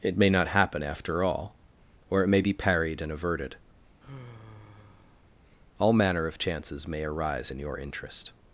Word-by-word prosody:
"It 90 - -1
may 100 -2 +7
not 90 -3 +4
happen - - +3
after - - -3
all, - - -3 0.5
or 95 +1 +3
it - - 0
may 100 0 +6
be 100 0 +1
parried 80 -5 +1
and 80 0 -6
averted. 75 -3 -4 2.2
All 105 +3 +5
manner 95 -7 +3
of 80 -1 -7
chances 75 +3 -3
may 75 -1 -5
arise 75 -2 -2
in 65 - -9
your 75 +1 -7
interest. 70 +1 -5
80 Hz, 155 wpm, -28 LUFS, 75-95 Hz, 2.2 s, may